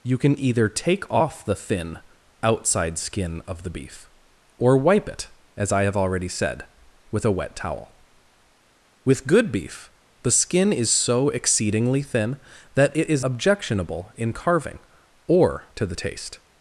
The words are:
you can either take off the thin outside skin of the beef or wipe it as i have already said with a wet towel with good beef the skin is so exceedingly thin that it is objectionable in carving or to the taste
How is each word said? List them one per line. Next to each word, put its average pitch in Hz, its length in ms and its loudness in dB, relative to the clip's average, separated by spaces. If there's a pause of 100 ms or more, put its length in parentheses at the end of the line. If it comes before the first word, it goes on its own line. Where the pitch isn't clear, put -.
you 123 140 0
can 139 220 4
either 120 280 2
take - 440 -2
off 139 340 0
the 101 100 0
thin 85 440 -6 (440)
outside 95 540 0
skin 82 500 -6
of 85 160 -10
the 90 60 -8
beef - 400 -14 (480)
or 127 200 6
wipe 165 300 4
it - 220 -12 (260)
as 101 160 -2
i 101 120 2
have 98 140 0
already 92 300 0
said 69 380 -6 (460)
with 107 140 -2
a 110 60 4
wet 87 240 -4
towel - 400 -10 (1080)
with 131 220 2
good 190 240 4
beef - 400 -8 (320)
the 123 80 2
skin 190 400 2
is 120 200 0
so 127 380 2
exceedingly 120 760 0
thin 123 360 -2 (360)
that 139 200 4
it 156 140 0
is 139 160 0
objectionable 113 920 -2
in 113 180 -4
carving - 460 -2 (480)
or 151 380 4 (100)
to 110 120 -2
the 87 80 -8
taste - 440 -10 (220)